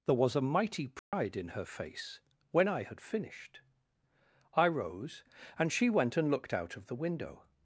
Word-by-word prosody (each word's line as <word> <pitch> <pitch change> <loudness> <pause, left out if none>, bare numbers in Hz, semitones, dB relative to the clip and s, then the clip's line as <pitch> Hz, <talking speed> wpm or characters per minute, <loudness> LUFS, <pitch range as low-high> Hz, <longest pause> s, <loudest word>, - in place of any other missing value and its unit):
There 140 - +5
was 130 +2 +4
a 145 - +4
mighty 175 +3 +1
pride 130 - -4
in - - -5
her - - -6
face 420 -3 -9 0.3
when 170 +6 +6
I 200 -3 -1
had - - -13
finished. 220 -3 -7 0.9
I 160 +2 +7
rose 155 -7 -4 0.4
and 160 0 +3
she 245 +9 +5
went 125 - +3
and 155 -3 +4
looked 135 -2 -1
out 85 -1 -2
of 100 - -16
the 125 - -7
window. 170 0 -5
160 Hz, 180 wpm, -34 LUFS, 130-190 Hz, 0.9 s, I